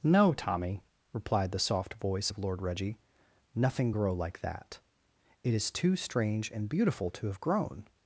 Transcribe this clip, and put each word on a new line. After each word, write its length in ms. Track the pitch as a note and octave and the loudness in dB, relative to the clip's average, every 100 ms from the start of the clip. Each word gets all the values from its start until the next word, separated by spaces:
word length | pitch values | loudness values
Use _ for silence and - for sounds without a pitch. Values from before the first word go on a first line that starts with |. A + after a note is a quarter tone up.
"No, 300 | D3+ F#3+ G3+ | 6 6 6
Tommy," 480 | C#3 - F2+ F2 G2+ _ _ _ | 4 -2 -2 -2 -4 _ _ _
replied 380 | A#2+ - G#2+ F#2+ | -8 0 2 2
the 80 | F#2+ | 0
soft 340 | - G2 F#2 | 0 0 -2
voice 380 | - G2 F#2+ - | -4 -2 -2 -4
of 80 | - | -4
Lord 240 | G2 F#2 | -4 -2
Reggie, 360 | F#2 F2+ G2 A2 _ _ _ _ _ | -2 -2 -4 -6 _ _ _ _ _
"nothing 380 | A2+ B2+ - B2 | 0 0 2 0
grow 220 | G#2+ G2+ | 2 0
like 280 | F2+ E2+ - | 0 -4 -4
that. 380 | F2+ F2 - - _ _ _ _ _ _ | -8 -8 -14 -20 _ _ _ _ _ _
It 120 | B2 | 0
is 160 | A2 - | 0 -2
too 260 | - F3 F#3+ | 0 2 2
strange 540 | - B2 G#2+ A2 G#2 | 0 0 2 0 -2
and 180 | A2 G#2+ | -4 -2
beautiful 400 | E3 A3 - F2+ | 2 0 0 -4
to 160 | - G#2+ | -2 -6
have 140 | F#2+ | -2
grown." 460 | D3+ G3+ - C#2+ - _ | 0 0 -2 -8 -16 _